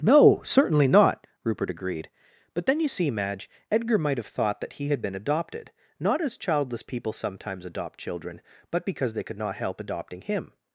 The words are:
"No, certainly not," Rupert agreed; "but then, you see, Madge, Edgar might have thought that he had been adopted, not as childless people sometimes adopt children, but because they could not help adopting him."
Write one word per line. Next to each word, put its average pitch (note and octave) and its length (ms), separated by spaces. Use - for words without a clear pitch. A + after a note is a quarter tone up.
"No, F#3+ 400
certainly D#3+ 440
not," D#3 400
Rupert G#2+ 260
agreed; F2 400
"but F3 100
then, D4 140
you D#4+ 80
see, F3 260
Madge, G2+ 400
Edgar A3+ 300
might D3 180
have A#2 120
thought G#2+ 320
that - 140
he C#3+ 160
had C3 120
been G2 140
adopted, C#3+ 580
not G#3+ 220
as D4+ 160
childless C#3+ 460
people A2+ 320
sometimes F#2+ 500
adopt F2 340
children, F2 440
but E3+ 140
because C3+ 300
they G#2+ 100
could G2+ 140
not G#2 180
help G2 240
adopting F2+ 400
him." F3 320